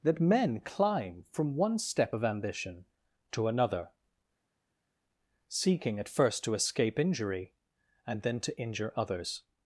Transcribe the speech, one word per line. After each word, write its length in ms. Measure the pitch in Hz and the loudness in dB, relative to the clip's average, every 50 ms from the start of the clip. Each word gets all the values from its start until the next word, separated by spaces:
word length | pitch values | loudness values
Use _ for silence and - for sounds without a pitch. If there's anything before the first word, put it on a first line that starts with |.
| - | 4
That 160 | 156 160 160 | 2 4 6
Men 420 | 165 175 208 254 254 147 113 110 | 6 6 6 6 4 2 0 -2
climb 640 | - - - - 196 208 208 165 104 92 87 90 - _ | -6 -8 0 2 2 2 2 0 -2 -4 -8 -12 -16 _
from 240 | - - 156 147 139 | -2 -2 0 0 2
one 220 | 143 190 220 226 | 2 2 2 2
step 380 | 220 - - - - 120 - - | 0 -2 -2 0 0 2 2 0
of 100 | 110 117 | 0 0
Ambition 640 | 113 107 104 101 101 95 - - 92 90 87 90 _ _ _ _ _ _ _ _ _ - | 0 0 0 -4 -4 -4 -6 -8 -10 -10 -12 -18 _ _ _ _ _ _ _ _ _ -4
to 160 | 120 110 113 | -2 0 0
another, 400 | 117 123 123 107 95 87 85 - _ _ _ _ _ _ _ _ _ _ _ _ _ _ _ _ _ _ _ _ _ _ _ _ _ _ _ _ _ _ _ _ | 2 2 2 2 2 -4 -6 -8 _ _ _ _ _ _ _ _ _ _ _ _ _ _ _ _ _ _ _ _ _ _ _ _ _ _ _ _ _ _ _ _
seeking 500 | - - - 190 185 - - 120 110 101 | -6 0 2 2 2 2 0 -4 -4 -4
at 80 | 101 | -6
first 380 | - - - 139 117 - - - | -4 2 2 2 2 2 -2 -2
to 80 | 113 110 | -2 0
escape 440 | 101 - - - - 120 110 - | 0 -2 -2 0 0 0 2 2
Injury 540 | - 151 185 180 - 110 98 95 92 92 - _ _ _ _ _ _ _ _ _ _ _ | 0 0 0 0 -2 -2 -2 -4 -6 -6 -10 _ _ _ _ _ _ _ _ _ _ _
and 140 | - 110 107 | -6 -6 -2
then 180 | - 120 117 120 | -2 -2 -2 -2
to 180 | - - - | -4 -6 -6
injure 360 | - 120 117 110 107 107 110 - | -6 -6 -6 -4 -4 -4 -4 -2
others. 480 | - 113 - 95 87 85 - - - _ _ _ _ _ | -4 -2 -2 -2 -4 -4 -8 -10 -12 _ _ _ _ _